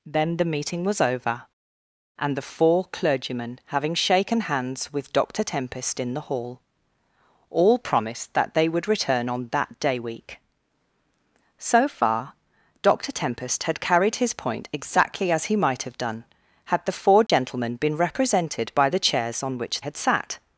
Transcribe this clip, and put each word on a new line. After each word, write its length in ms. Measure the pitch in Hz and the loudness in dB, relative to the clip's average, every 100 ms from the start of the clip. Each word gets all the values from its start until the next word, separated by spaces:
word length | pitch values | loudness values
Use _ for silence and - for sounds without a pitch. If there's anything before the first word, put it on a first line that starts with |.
Then 320 | 156 151 156 170 | -2 0 0 0
the 80 | |
meeting 380 | 170 147 143 170 | 0 0 -4 -2
was 180 | 185 208 | -2 2
over, 420 | 127 127 117 123 - _ _ _ _ _ _ - | 0 2 -4 -6 -10 _ _ _ _ _ _ -6
and 180 | 143 | -2
the 120 | 135 - | -2 -6
four 380 | - 160 175 | 2 4 4
clergymen 720 | 180 - 170 135 - 123 117 123 | 0 -2 0 0 -2 -6 -6 -12
having 300 | _ 143 151 | _ -2 0
shaken 460 | 170 - 185 202 233 | -2 2 2 4 -2
hands 500 | 185 143 127 131 - | 0 -2 -2 -6 -6
with 220 | 147 - | -6 0
Doctor 300 | 143 - - | 0 0 -2
Tempest 560 | 214 151 127 127 - - | -2 -4 -6 -6 -6 -4
in 140 | 123 | -4
the 140 | 139 - | -6 -4
hall, 320 | 131 120 127 _ _ _ _ _ _ _ _ _ | -6 -6 -12 _ _ _ _ _ _ _ _ _
all 280 | 165 185 233 | 4 4 4
promised 560 | - 123 110 120 - | 2 0 0 -10 -4
that 200 | - - | -2 0
they 140 | 160 165 | 2 2
would 200 | 165 170 | 0 -2
return 420 | 214 - 123 123 | -2 0 0 0
on 200 | 123 120 | -4 -2
that 300 | 143 - - | -4 -4 -2
day 200 | 147 127 | -2 -2
week. 400 | 117 113 - - _ _ _ _ _ _ _ _ _ _ _ _ | -6 -10 -16 -20 _ _ _ _ _ _ _ _ _ _ _ _
So 280 | - 233 285 | 2 2 2
far, 460 | - 113 113 139 _ _ _ _ _ | 0 0 0 -6 _ _ _ _ _
Doctor 300 | 196 - - | 2 2 -2
Tempest 520 | - 147 120 127 - | -4 -4 -4 -6 -4
had 160 | - 156 | -4 -4
carried 360 | - 175 202 | 2 4 4
his 180 | - 240 | 0 -2
point 340 | - 127 113 - | -2 -4 -6 -6
exactly 580 | 143 - 185 - - 185 | -8 0 2 2 0 0
as 140 | 160 | 0
he 100 | - | 0
might 280 | 214 151 127 | 2 2 0
have 140 | 127 - | -8 -6
done 280 | 120 113 - _ _ _ | -6 -6 -14 _ _ _
had 180 | - 180 | -2 0
the 60 | - | 0
four 320 | - - 196 | 0 6 6
gentlemen 520 | 226 143 127 123 117 | 6 2 2 -4 -4
been 220 | 120 151 151 | -2 -2 0
represented 760 | 170 - 262 196 165 - 117 | -2 0 0 2 0 -4 -2
by 160 | - 139 | 2 2
the 100 | 180 | 2
chairs 440 | - 135 117 117 | 0 0 -2 -4
on 140 | 135 127 | -6 -6
which 240 | 120 - | -6 -6
had 180 | 147 - | -8 -2
sat. 420 | - 202 - - _ | 0 0 -2 -14 _